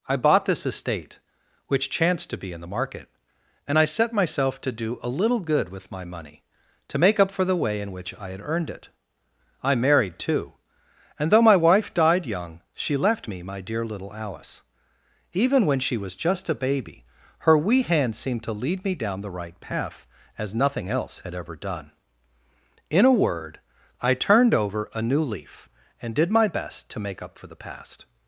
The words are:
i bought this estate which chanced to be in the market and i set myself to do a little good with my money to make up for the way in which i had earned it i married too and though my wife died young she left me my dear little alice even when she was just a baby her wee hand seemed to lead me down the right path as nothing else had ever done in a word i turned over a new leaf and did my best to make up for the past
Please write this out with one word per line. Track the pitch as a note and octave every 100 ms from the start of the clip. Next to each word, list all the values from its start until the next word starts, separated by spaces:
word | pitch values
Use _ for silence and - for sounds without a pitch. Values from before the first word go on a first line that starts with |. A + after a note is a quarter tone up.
| -
i |
bought | C3+ D3 F#3+
this | G3 E3+
estate | C3+ - - G2+ D#2+ - _ _ _ _ _
which | C3+ -
chanced | - E3 F3+ -
to | G#2
be | F#2
in | E2+
the | E2+
market | G#2 C3 - - _ _ _ _ _ -
and | D3+
i |
set | D3+ - A3+
myself | A3+ F#3 - C3+ C3
to | C3+
do | A#2 A2+ A#2+
a | B2
little | C3+ A3 B3
good | D#3+ D3+ F#2
with | F#2 -
my | F#2+
money | F2+ F2 D2 D2+ _ _ _ _ -
to | C3+
make | F3+ G#3
up | G3
for | -
the | F#3
way | F#3 A#2+ G#2
in | G2+
which | F#2 F2+
i | - G2
had | F#2+
earned | C#3+ E3 C#3+
it | D#2+ - _ _ _ _ _ _ _
i | C3+
married | B2+ C3 D3 G2 E2+
too | - D3 C#2+ _ _ _ _ _ _ -
and | D#3
though | G#3+
my | A3+
wife | F#3+ E3 G3 G#3+
died | - D#3+ F3+
young | D3+ F#2+ E2+ E2 _
she | - - C#3+
left | F3+ A3+ -
me | F#2
my | F2+ G2
dear | F#2+ A2+
little | A2+ G2+ G2
alice | G#2+ G#2+ E2+ - - _ _ _ _ _ _ _
even | F3 B3 C4+
when | E3+ C3+
she | - A#2+
was | G2
just | - D#3+ F#3+ -
a |
baby | D3+ C3 C#3 - - _ _ _ _
her | - D#3
wee | E3+ C4
hand | G3 E3 B2
seemed | G#2+ C3+ A#2
to | -
lead | G#2 B2+ F#3
me | G3
down | F3 G#2+ G2
the | G2+
right | F2 E2+ F2
path | - E3+ G#2 - _ _ _ -
as | G#2+
nothing | A2 C#3+ C#3 F#2
else | B2 F#2 -
had | -
ever | F2 E2+ E2
done | G2 E2+ - _ _ _ _ _ _ _ _ _ _
in | E3
a | B3+
word | B3 A2+ E2+ D#2+ - _ _ _ _
i | B2
turned | C3 - A3 B3
over | C3+ G#2 G#2 G#2+
a | A2
new | A2+ C#3+
leaf | D3 F#2+ - - - _ _ _
and | A#2
did | A2+ E3+
my | A3+ G#3+
best | G2 D2+ - -
to | A2
make | G2+ F#2
up | F2 -
for | E2
the | D#2+
past | F#2 C#2 - - - _